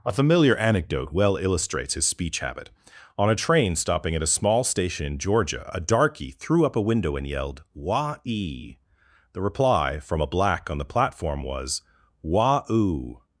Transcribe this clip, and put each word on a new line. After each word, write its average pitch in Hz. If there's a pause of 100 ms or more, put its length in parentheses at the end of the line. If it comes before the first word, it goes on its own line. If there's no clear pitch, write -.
A -
familiar 147
anecdote 92
well 98
illustrates 85
his 80
speech -
habit. - (480)
On 101
a 110
train 117
stopping 82
at 80
a 78
small 107
station 87
in 71
Georgia 98
a 92
darkey 131
threw 165
up 131
a 113
window 101
and 69
yelled 69 (120)
"Wah 123
ee?" 90 (540)
The 92
reply 95
from 80
a 76
black 87
on 76
the 69
platform 80
was 65 (400)
"Wah 113
oo?" 85 (180)